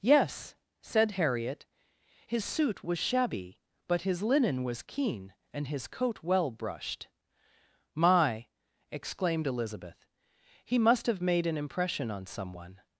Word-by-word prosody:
"Yes," 285 +6 +4 0.3
said 220 -1 +3
Harriet, 140 - -1 0.6
"his 235 -3 -1
suit 285 - 0
was 175 0 -1
shabby, 235 - 0 0.3
but 175 0 +2
his 185 -1 -1
linen 225 - +3
was 120 -1 -4
keen 165 - -4 0.2
and 145 -2 -5
his 135 -7 -4
coat 250 -4 -2
well 175 -4 +2
brushed." 110 - -6 0.9
"My!" 160 -9 +5 0.5
exclaimed 165 -5 -2
Elizabeth. 110 -8 -5 0.6
"He 250 - +1
must 235 +1 +5
have 215 -6 +1
made 175 -1 +2
an 160 -2 0
impression 145 -4 -2
on 95 -2 -7
some 90 +1 -7
one." 90 +2 -14
170 Hz, 135 wpm, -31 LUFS, -, 0.9 s, My